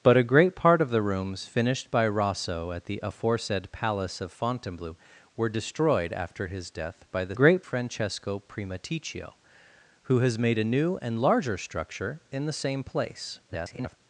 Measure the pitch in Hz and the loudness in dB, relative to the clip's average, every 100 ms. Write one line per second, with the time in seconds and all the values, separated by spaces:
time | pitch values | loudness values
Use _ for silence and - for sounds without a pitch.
0 | 127 123 117 139 180 - 170 170 139 117 | 8 8 8 6 6 4 4 6 4 2
1 | 104 95 95 95 - 123 120 131 - 123 | 2 0 -2 -6 -4 0 0 0 0 2
2 | 110 104 101 92 - 85 85 87 - 101 | 2 2 0 -2 -4 -4 -4 -6 -6 -6
3 | 98 - 113 117 - 98 92 - 113 101 | -6 -2 0 0 0 -4 -4 -4 -2 -2
4 | 92 - 90 - 120 123 104 85 85 82 | -4 -6 -10 -4 -4 -4 -8 -8 -10 -12
5 | - - _ - 113 110 - - 156 110 | -20 -20 _ -4 -2 -2 -6 0 2 2
6 | 85 98 87 - 95 92 85 - 80 - | 0 -4 -8 -6 -6 -6 -10 -8 -8 -8
7 | - 95 92 98 143 185 - 127 123 - | -8 -6 -4 4 6 6 0 -6 -6 -4
8 | 104 - - 101 _ - 95 92 - 165 | -4 -4 -6 -8 _ -10 -8 -8 -6 -8
9 | - - - - _ - - - _ _ | -8 -12 -14 -18 _ -20 -20 -20 _ _
10 | - 127 127 113 120 110 110 127 165 185 | 0 2 2 2 2 2 2 2 0 -2
11 | 120 113 135 240 139 92 - 87 78 - | -4 0 2 2 0 -6 -6 -6 -6 -6
12 | 107 156 _ 135 151 147 139 135 131 151 | -6 -6 _ -6 -6 -4 -4 -4 -4 -4
13 | 123 - - - _ 82 87 - 127 _ | -4 -8 -14 -14 _ -8 -8 -8 -10 _